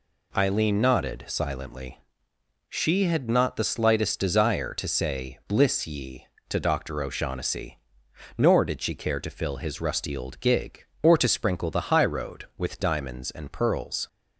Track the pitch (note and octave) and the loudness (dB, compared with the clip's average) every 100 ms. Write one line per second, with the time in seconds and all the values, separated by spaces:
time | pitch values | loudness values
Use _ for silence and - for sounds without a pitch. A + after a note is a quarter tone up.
0 | _ _ _ - G2 G2+ G#2+ G2+ B2+ A2+ | _ _ _ 0 2 4 2 4 4 2
1 | C2+ A#1 - - C#2+ C2 C2+ A#1+ C2 - | 0 -6 -8 -4 -2 -2 -8 -8 -10 -12
2 | _ _ _ _ _ _ _ - - F#3 | _ _ _ _ _ _ _ -4 0 2
3 | F#3 E3 A#2 B2 B2+ - G#2+ - A2+ A2 | 2 0 2 2 2 0 -4 2 4 4
4 | G#2+ - F#2+ G2 A2 F2 A#1+ G#1 F2 - | 2 0 2 4 4 0 -4 -6 -4 -2
5 | D#2+ C2+ C2 B1+ _ G#2+ C3+ - - D2 | -2 -2 -6 -12 _ 4 4 2 -4 -6
6 | C2 B1+ _ _ _ F#2 E2 D2+ - D2+ | -8 -12 _ _ _ -2 0 0 -2 -4
7 | C#2 - C#2+ C2 - - A1+ - _ _ | -4 -2 -4 -4 -4 -6 -8 -14 _ _
8 | _ - - - C#3+ F3+ E2 D2 - D2+ | _ -20 -14 2 4 6 2 -2 -4 -4
9 | - C#2+ - - D#2 C2+ D2+ C#2+ D#2+ - | -4 -4 -6 -4 -4 -2 -6 -2 -4 -2
10 | - C#2 C2 - B2 A2 A1+ - _ _ | -4 -6 -6 -2 0 0 -2 -16 _ _
11 | D#3+ E3 - - G#2+ F2+ E2+ F2 - D#3+ | 4 6 4 2 0 0 0 -2 2 2
12 | A2 C#2+ A1 - - - F2+ - F2+ D#2 | 4 0 -6 -10 -18 -4 -4 0 -2 0
13 | C2+ B1 B1+ - C#2+ - A#2+ D2+ B1 - | -4 -8 -10 -10 -10 -2 0 0 -4 -8
14 | - _ _ | -8 _ _